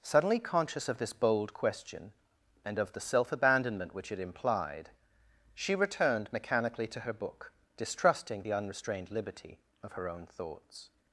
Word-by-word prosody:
Suddenly 190 +10 +5
conscious 165 -8 0
of 115 - -1
this 115 -2 -3
bold 105 -2 +2
question, - - -3 0.5
and 105 +1 -3
of 105 -3 -1
the - - -8
self 120 0 +2
abandonment 125 -10 +4
which 95 -1 -9
it - - -5
implied, 90 -1 -2 0.6
she 195 - 0
returned 195 - +2
mechanically 115 -1 0
to 115 - -9
her 115 0 -4
book, 105 - -9 0.2
distrusting 100 - +2
the 105 +1 -4
unrestrained 100 -2 -4
liberty 110 0 -7 0.2
of - - -12
her 90 0 -5
own 85 0 -9
thoughts. - - -12
110 Hz, 150 wpm, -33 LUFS, 100-130 Hz, 0.6 s, Suddenly